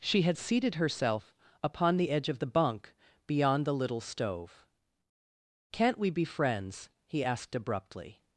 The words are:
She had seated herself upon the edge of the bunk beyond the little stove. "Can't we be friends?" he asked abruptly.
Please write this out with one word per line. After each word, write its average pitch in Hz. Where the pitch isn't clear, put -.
She 196
had 170
seated 233
herself 135
upon 170
the 180
edge 147
of 139
the 151
bunk 123
beyond 143
the 147
little 123
stove. 92
"Can't 240
we 202
be 165
friends?" 110
he 147
asked 123
abruptly. 104